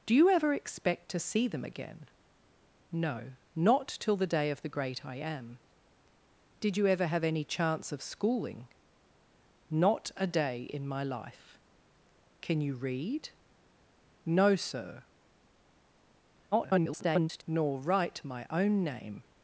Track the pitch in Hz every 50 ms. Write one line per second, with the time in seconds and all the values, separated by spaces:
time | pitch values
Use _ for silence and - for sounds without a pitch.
0 | _ - 226 269 339 381 381 339 294 302 285 - - - - - _ 180 175 -
1 | - - - 175 - - - 220 247 233 160 135 123 - - - 127 - 107 -
2 | - - _ _ _ _ _ _ _ _ _ _ _ _ _ _ _ _ 165 165
3 | 165 151 123 113 113 131 131 _ _ _ _ 160 165 202 247 277 262 - - -
4 | - 220 208 185 190 165 175 156 147 147 143 - - 151 - 151 135 131 127 -
5 | - 139 127 131 156 160 156 135 120 117 120 - _ _ _ _ _ _ _ _
6 | _ _ _ _ _ _ _ _ _ _ _ _ - 208 180 202 202 196 190 170
7 | 185 156 165 170 160 160 156 160 147 - - - 170 160 160 - - - 147 131
8 | - - - - - 220 254 233 170 95 101 107 123 - - _ _ _ _ _
9 | _ _ _ _ _ _ _ _ _ _ _ _ _ _ 156 156 170 196 226 -
10 | - - - - 190 180 165 165 147 135 123 120 123 - - 143 139 139 139 135
11 | 139 135 131 113 104 - - - - - - - _ _ _ _ _ _ _ _
12 | _ _ _ _ _ _ _ _ - - 165 151 147 143 135 120 127 131 127 127
13 | 147 208 269 311 - - - _ _ _ _ _ _ _ _ _ _ _ _ _
14 | _ _ _ _ _ 165 165 180 196 202 196 175 - - - 123 98 87 - -
15 | - _ _ _ _ _ _ _ _ _ _ _ _ _ _ _ _ _ _ _
16 | _ _ _ _ _ _ _ _ _ _ 196 226 - 135 190 185 165 151 147 -
17 | - 170 156 170 160 160 - - - - 160 160 156 147 135 131 135 156 190 196
18 | 175 - - - - 139 127 123 123 - - 170 196 208 208 202 180 156 123 110
19 | - 107 101 - - _ _ _